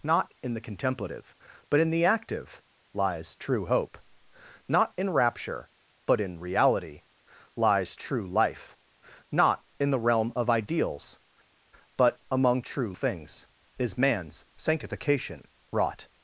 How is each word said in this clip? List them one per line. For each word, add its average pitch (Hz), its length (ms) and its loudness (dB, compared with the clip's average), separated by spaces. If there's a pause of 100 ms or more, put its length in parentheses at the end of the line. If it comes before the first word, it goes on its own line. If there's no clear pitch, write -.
Not 165 380 0
in 120 140 -4
the 110 60 -6
contemplative, 107 720 -6 (340)
but 147 100 4
in 165 120 2
the 165 140 2
active, 170 580 -2 (280)
lies 92 440 -2
true 110 320 -2
hope; 101 320 -2 (680)
not - 300 2
in 190 140 -2
rapture, 117 580 0 (380)
but 123 120 4
in 92 200 -4
reality, 90 640 0 (520)
lies 101 400 2
true 113 320 -4
life; 92 500 0 (540)
not 143 320 2 (160)
in 143 120 2
the 135 80 0
realm 117 380 2
of 120 120 0
ideals, 113 680 -2 (760)
but 123 340 4
among 127 320 2
true 113 320 -4
things, 92 540 -6 (320)
is 110 180 -2
man's 110 500 -2 (100)
sanctification 139 880 -4 (280)
wrought. 95 360 -2 (160)